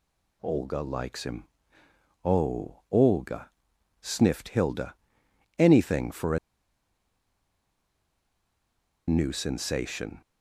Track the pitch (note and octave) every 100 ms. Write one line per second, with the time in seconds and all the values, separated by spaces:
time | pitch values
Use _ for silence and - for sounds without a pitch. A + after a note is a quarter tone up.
0 | _ _ _ _ - D2+ C2 D2 C#2+ C2
1 | B1+ - C2 A1 - _ _ _ _ _
2 | _ _ F2+ F#2 D2 B1 - - _ A2
3 | C3 F2 - A#1 - _ _ _ _ _
4 | - - G#2+ E2 - A#2 D#2+ B1+ B1+ _
5 | _ _ _ _ _ - E3+ C#3+ - C#2+
6 | A#1+ - E2 D#2+ _ _ _ _ _ _
7 | _ _ _ _ _ _ _ _ _ _
8 | _ _ _ _ _ _ _ _ _ _
9 | - E2 C#2+ - D#2 C2+ - C#2 B1 -
10 | A1 - _ _